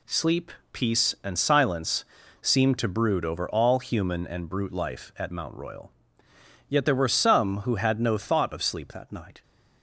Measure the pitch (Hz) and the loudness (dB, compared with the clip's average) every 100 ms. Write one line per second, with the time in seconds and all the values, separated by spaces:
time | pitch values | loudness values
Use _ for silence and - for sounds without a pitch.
0 | - - 165 170 - - _ - 117 113 | -6 -2 0 0 -2 -20 _ -2 0 2
1 | - - 98 90 - 147 120 85 80 - | -2 -4 -6 -4 4 4 4 0 -4 -6
2 | - - - _ - 135 131 120 107 98 | -6 -20 -20 _ 0 4 4 2 -2 0
3 | 113 95 82 82 85 107 120 127 - 113 | 2 2 0 -4 -2 2 4 2 0 0
4 | 92 87 87 87 82 95 98 90 78 64 | 0 -2 -4 -6 -4 -4 -4 -2 -4 -6
5 | - - 95 87 73 57 67 50 - _ | -14 -10 -8 -6 -10 -10 -12 -12 -16 _
6 | _ _ _ _ - - _ 143 139 131 | _ _ _ _ -20 -20 _ 0 2 2
7 | 127 - 233 185 101 101 110 107 110 110 | 2 2 4 4 4 -2 -2 0 0 2
8 | 117 107 - 160 127 80 - 87 71 - | 0 0 0 0 0 -2 -4 -4 -10 -16
9 | - 95 87 - _ _ _ _ | -12 -14 -14 -20 _ _ _ _